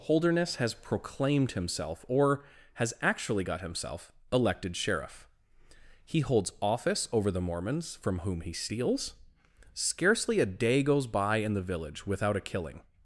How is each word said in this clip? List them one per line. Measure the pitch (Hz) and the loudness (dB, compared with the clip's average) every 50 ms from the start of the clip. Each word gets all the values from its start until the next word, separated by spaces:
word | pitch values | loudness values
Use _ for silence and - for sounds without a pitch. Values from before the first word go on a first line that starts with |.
| - | 2
Holderness | - 156 160 165 170 170 170 175 165 - | 4 4 4 6 4 4 4 2 0 -2
has | - 127 113 - | -2 -2 -2 -2
proclaimed | - - - 113 98 - - - - 139 139 147 143 135 120 | -6 -4 -2 -2 -2 -2 -8 -4 -2 0 2 4 4 2 2
himself | - 101 87 85 - - 82 78 82 - - | 0 -4 -4 -4 -4 -4 -4 -6 -6 -10 -4
or | - 127 139 143 139 139 139 - - - - - - _ | 0 2 4 4 4 4 0 -2 -18 -20 -20 -20 -20 _
has | - 120 113 - - | -2 -2 -2 -2 -2
actually | - 175 220 - - - 113 98 90 | 0 0 0 -2 -2 -2 -2 -2 0
got | 90 85 - | -2 -4 -4
himself | 95 85 82 - - - 64 - - - _ - - - - | -6 -8 -8 -6 -8 -8 -8 -10 -14 -18 _ -20 -6 0 2
elected | 127 120 101 87 - - 90 90 | 4 4 4 2 0 -4 -6 -4
sheriff. | - - - 95 76 - - - - - - _ _ _ _ _ - - - - - - - - - - | -4 -2 0 0 -2 -2 -8 -16 -20 -20 -20 _ _ _ _ _ -20 -20 -20 -20 -20 -20 -20 -20 -20 -12
He | - - 160 | -2 0 0
holds | 135 143 135 110 90 - - - | 2 4 2 2 2 0 -6 -2
office | 104 104 113 120 - 170 - - - - | 0 0 0 0 0 -2 0 0 -2 0
over | - 113 98 104 | 0 2 2 2
the | 90 92 | 0 0
Mormons | 90 87 85 87 90 107 139 165 165 - - | -2 -2 -4 -4 -2 -2 -4 -4 -4 -8 -12
from | - - 107 95 87 | -6 -4 -2 -2 -2
whom | 82 101 92 82 | -2 -2 -4 -4
he | - 87 | -6 -8
steals. | 82 - - - 104 113 123 175 254 277 - - - - - - _ _ _ _ _ - - - - | -8 -8 -6 -6 -4 -2 0 0 0 -2 -4 -8 -12 -16 -20 -20 _ _ _ _ _ -20 -20 -16 -8
Scarcely | - - - - - 160 190 226 233 - - 226 196 | -4 -4 -4 -2 2 4 4 4 4 2 0 2 2
a | 135 | 2
day | 98 92 - 117 113 127 143 | 0 0 0 2 4 4 4
goes | 135 143 143 143 135 | 4 4 2 2 0
by | 117 107 101 98 104 107 | 0 0 0 2 2 2
in | 110 104 107 104 | 2 2 2 0
the | 98 | 0
village | 90 95 92 80 80 73 76 - - | 0 -2 -4 -4 -4 -8 -10 -10 -4
without | 98 98 - 107 104 101 | -4 -2 0 2 0 0
a | 98 | 0
killing. | - - - 98 82 71 73 85 - _ _ _ - | -2 -4 -4 -4 -4 -6 -10 -14 -20 _ _ _ -20